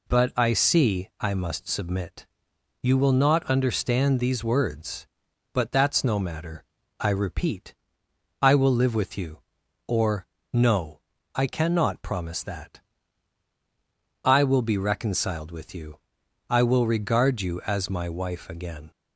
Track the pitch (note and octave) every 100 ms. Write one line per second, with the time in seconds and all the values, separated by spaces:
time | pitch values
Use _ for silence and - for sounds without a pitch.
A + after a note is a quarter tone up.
0 | _ B2 B2 - A#2 A#2 - E3+ B2+ F#2
1 | G2 _ G#2 G2 F2 - - - F2+ F2+
2 | F2 - - _ _ _ _ _ B2 C3
3 | C3+ C3 C#3+ E3 - C3 C3 - - B2
4 | C#3 C3 B2 B2 A2+ B2+ G#2 C#2+ - -
5 | - _ _ _ _ B2+ A#2+ C3+ C#3 -
6 | B2 G#2 F#2 D#2+ E2+ E2 _ _ _ _
7 | G#2+ G2 G2 - F3 G2+ - _ _ _
8 | _ _ _ _ C3+ C#3+ C3+ A#2+ B2+ A2+
9 | G2 - E2+ D2+ _ _ _ _ - A#2
10 | A2 G#2 - _ _ A#2+ A#2+ G2+ D#2 -
11 | _ _ _ - C3+ - E3 F3 A#2+ F#2
12 | - F#2+ E2 E2 - D#2+ F2 - _ _
13 | _ _ _ _ _ _ _ _ _ _
14 | _ _ C3 C3+ C#3 C3 A2+ G2+ G2+ G#2
15 | A2 F#2+ - E2+ E2 E2 - F2 D#2 D2+
16 | _ _ _ _ _ B2 A#2+ B2+ A2+ A2+
17 | G#2 A#2 C3+ A#2+ F#2 F2 - G2+ F#2 F#2+
18 | F2 E2+ F#2 F2+ - E2+ F2 D#2+ D#2 _
19 | _